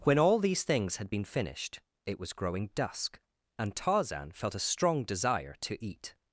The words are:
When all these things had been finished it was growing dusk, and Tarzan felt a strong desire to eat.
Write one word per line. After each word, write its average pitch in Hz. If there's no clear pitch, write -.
When 143
all 185
these 190
things 110
had 101
been 101
finished -
it 95
was 90
growing 95
dusk, -
and 104
Tarzan 98
felt 107
a 98
strong 165
desire 95
to -
eat. -